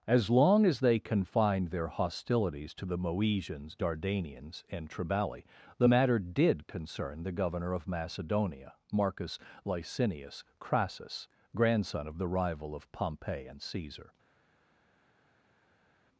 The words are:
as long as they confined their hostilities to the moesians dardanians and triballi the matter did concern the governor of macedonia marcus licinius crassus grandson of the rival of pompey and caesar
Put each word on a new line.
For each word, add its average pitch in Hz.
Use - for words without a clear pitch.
as 110
long 180
as 151
they 120
confined 101
their 82
hostilities 85
to -
the 87
moesians 90
dardanians 82
and 82
triballi 90
the 123
matter 123
did 117
concern 78
the 92
governor 87
of 90
macedonia 85
marcus 98
licinius 87
crassus -
grandson 107
of 78
the 90
rival 82
of -
pompey 78
and -
caesar 80